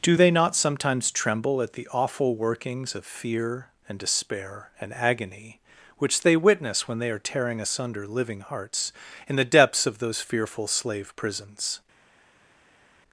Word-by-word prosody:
Do 170 -1 +5
they 180 0 +8
not 170 0 +4
sometimes 140 -4 +2
tremble 120 +4 0
at 115 - -5
the 120 - -10
awful 125 0 0
workings 120 +3 -4
of - - -9
fear, 120 +2 -5 0.2
and 100 - -9
despair, 95 -1 -2
and - - -10
agony, 115 -2 -3 0.4
which 140 - +2
they 170 -2 +6
witness 160 - +3
when 120 -1 -5
they 120 0 -2
are 105 -2 -5
tearing 120 -1 -3
asunder 105 -1 -4
living 115 -2 -4
hearts 100 - -4 0.3
in 140 - -3
the 135 - +4
depths 120 - +7
of 110 - -3
those 115 -2 -3
fearful 110 -2 -4
slave 100 -1 -2
prisons? 105 -1 -5
120 Hz, 150 wpm, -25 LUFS, 110-130 Hz, 0.4 s, they